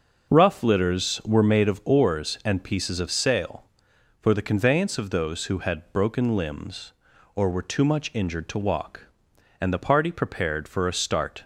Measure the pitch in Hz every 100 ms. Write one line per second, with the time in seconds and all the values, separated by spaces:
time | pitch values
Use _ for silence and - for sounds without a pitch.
0 | _ _ _ 151 196 - 120 101 90 92
1 | - - 107 110 107 107 104 92 - 139
2 | 113 78 76 - 110 95 - 92 - 87
3 | 87 - 139 117 82 - _ _ _ _
4 | _ _ 110 104 - 107 123 156 196 -
5 | 101 95 80 82 - 95 92 82 - 98
6 | 107 127 123 107 78 73 82 - - _
7 | _ _ _ - 98 90 - - 143 151
8 | - 113 92 82 80 107 101 80 - -
9 | - _ _ _ _ _ 92 90 - 147
10 | 160 170 - - 85 78 - - 90 -
11 | - 85 69 -